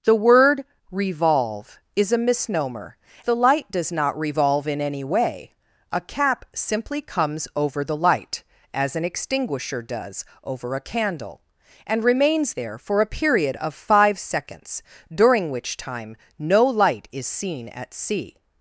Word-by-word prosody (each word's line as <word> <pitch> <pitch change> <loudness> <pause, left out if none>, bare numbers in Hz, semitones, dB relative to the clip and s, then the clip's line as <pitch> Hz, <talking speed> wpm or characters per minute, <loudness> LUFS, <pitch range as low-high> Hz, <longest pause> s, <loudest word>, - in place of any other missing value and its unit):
The 220 - +6
word" 260 +5 +7 0.3
revolve" 155 - 0 0.2
is 205 +1 +2
a 235 - +4
misnomer, 160 - -2 0.3
the 235 -1 +1
light 265 +5 +4
does 175 -2 -3
not 150 -2 -1
revolve 145 -1 +1
in 145 -1 -2
any 145 -1 -4
way; 145 - -1 0.4
a - - 0
cap 275 -4 0
simply 230 +8 -3
comes 155 - -2
over 145 -1 -1
the 155 - -3
light, 175 +1 +1 0.3
as 140 +2 -1
an 165 - -2
extinguisher 175 - -3
does 115 -4 -8 0.2
over 130 -1 -6
a 135 - -3
candle, 205 - -4 0.4
and 220 +1 0
remains 285 +4 +3
there 110 -3 -7
for 205 - 0
a 215 - 0
period 165 - +2
of 155 -1 -4
five 205 +3 +5
seconds, - - -6 0.3
during 220 -4 +5
which 125 -3 -5
time 110 -3 -9 0.2
no 195 +10 +5
light 200 - +2
is 130 -2 -6
seen 155 -12 -5
at - - -12
sea. - - -5
165 Hz, 150 wpm, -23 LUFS, 140-225 Hz, 0.4 s, word